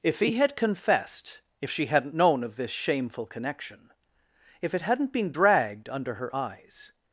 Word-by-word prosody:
If 160 Hz, -, +1 dB
he 205 Hz, -, +3 dB
had 285 Hz, +3 st, +3 dB
confessed, 225 Hz, -, 0 dB, 0.2 s
if -, -, -5 dB
she 155 Hz, -, +1 dB
hadn't 145 Hz, 0 st, +2 dB
known 160 Hz, -7 st, +4 dB
of 110 Hz, -3 st, -10 dB
this 125 Hz, -3 st, -5 dB
shameful 130 Hz, -5 st, -2 dB
connection, -, -, -9 dB, 0.7 s
if 170 Hz, +1 st, -3 dB
it 180 Hz, -, -1 dB
hadn't 255 Hz, +5 st, 0 dB
been 210 Hz, -, -1 dB
dragged 145 Hz, -, +4 dB
under 130 Hz, -3 st, -6 dB
her 125 Hz, +1 st, -7 dB
eyes! 420 Hz, -, -6 dB
165 Hz, 170 wpm, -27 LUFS, -, 0.7 s, known